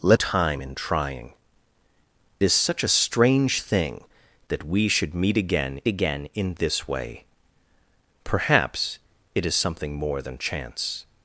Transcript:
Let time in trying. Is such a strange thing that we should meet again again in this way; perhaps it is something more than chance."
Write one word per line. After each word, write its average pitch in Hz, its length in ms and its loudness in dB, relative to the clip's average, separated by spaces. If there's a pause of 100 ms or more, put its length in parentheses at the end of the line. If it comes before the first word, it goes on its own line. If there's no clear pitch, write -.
Let 101 160 8
time 80 480 2
in 67 140 -10
trying. 69 600 -4 (1120)
Is 95 80 4
such - 320 0
a 127 40 0
strange 131 760 4
thing 73 420 0 (460)
that 76 180 -4
we 101 220 2
should 82 260 -2
meet 98 220 2
again 71 500 -2
again 78 460 -2
in 95 240 -2
this - 300 -2
way; 60 380 -6 (1000)
perhaps - 760 0 (380)
it 87 100 0
is 80 80 0
something 78 400 -2
more 73 260 -2
than 65 200 -10
chance." - 640 -8 (180)